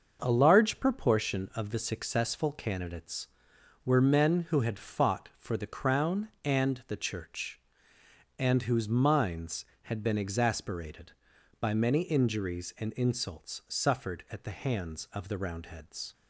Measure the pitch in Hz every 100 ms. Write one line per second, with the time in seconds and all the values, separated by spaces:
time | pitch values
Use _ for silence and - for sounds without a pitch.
0 | _ _ 127 120 143 196 214 - 269 -
1 | - 110 - 98 95 - 104 113 - 113
2 | - 117 117 - 156 143 - 92 87 85
3 | - - - _ _ _ - _ - 127
4 | 135 147 151 175 165 151 117 101 - -
5 | 127 92 - _ - 110 101 - 131 135
6 | 160 196 214 _ 147 135 135 127 - 104
7 | - 90 - - - - _ _ _ _
8 | - - _ - 131 127 123 117 104 120
9 | 139 151 101 82 85 - - _ - 110
10 | 110 104 98 101 120 107 - 90 78 -
11 | 82 _ _ _ _ _ 110 107 117 147
12 | 175 151 120 107 95 87 90 - 110 -
13 | 123 117 - 82 - - _ - 147 123
14 | 95 85 - 101 - 92 139 110 85 80
15 | - 101 92 98 92 82 80 78 76 -
16 | - _